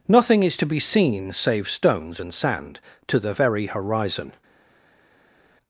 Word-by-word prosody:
Nothing 230 -1 +6
is 180 - +1
to 170 - 0
be 155 -1 -2
seen 120 - +2
save 100 0 -1
stones 80 +1 0
and 90 -1 -10
sand - - -4 0.3
to - - +2
the 105 -1 -5
very 105 -4 0
horizon. 100 -2 -4
110 Hz, 135 wpm, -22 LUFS, -, 0.3 s, Nothing